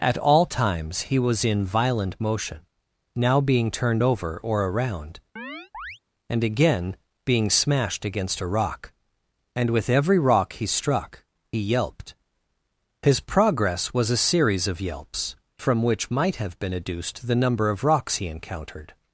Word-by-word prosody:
At 125 Hz, -1 st, +2 dB
all 155 Hz, +4 st, +5 dB
times 85 Hz, -3 st, -2 dB
he 135 Hz, -, 0 dB
was 120 Hz, -3 st, +1 dB
in 105 Hz, -3 st, +1 dB
violent 110 Hz, -1 st, -1 dB
motion, 110 Hz, -7 st, -3 dB, 0.5 s
now 125 Hz, +3 st, +3 dB
being 130 Hz, -5 st, +2 dB
turned 115 Hz, +1 st, 0 dB
over 100 Hz, -10 st, 0 dB
or 110 Hz, -3 st, -1 dB
around, 95 Hz, -7 st, -4 dB, 1.1 s
and 115 Hz, -1 st, -1 dB
again, 110 Hz, -, +2 dB, 0.3 s
being 115 Hz, -5 st, +2 dB
smashed 105 Hz, -4 st, +2 dB
against 95 Hz, -2 st, -3 dB
a 90 Hz, -, -5 dB
rock. 110 Hz, +5 st, -3 dB, 0.6 s
And 120 Hz, -1 st, 0 dB
with 115 Hz, +1 st, 0 dB
every 145 Hz, +10 st, +4 dB
rock 130 Hz, -7 st, +3 dB
he -, -, -6 dB
struck, -, -, -1 dB, 0.3 s
he 110 Hz, -, -2 dB
yelped. 115 Hz, +3 st, -3 dB, 0.9 s
His 140 Hz, -3 st, +4 dB
progress 110 Hz, -, +1 dB
was 120 Hz, -2 st, 0 dB
a 120 Hz, -2 st, +3 dB
series 105 Hz, -, +3 dB
of 90 Hz, -4 st, -4 dB
yelps, 90 Hz, -7 st, -5 dB, 0.2 s
from 120 Hz, -4 st, +1 dB
which 115 Hz, -2 st, 0 dB
might 165 Hz, +9 st, 0 dB
have 95 Hz, -5 st, -7 dB
been 95 Hz, -2 st, -4 dB
adduced 90 Hz, +6 st, -7 dB
the 120 Hz, -, +1 dB
number 120 Hz, -4 st, +2 dB
of 105 Hz, +3 st, -4 dB
rocks 150 Hz, -3 st, +2 dB
he 95 Hz, -, -4 dB
encountered. 80 Hz, 0 st, -12 dB
115 Hz, 150 wpm, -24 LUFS, 95-125 Hz, 1.1 s, all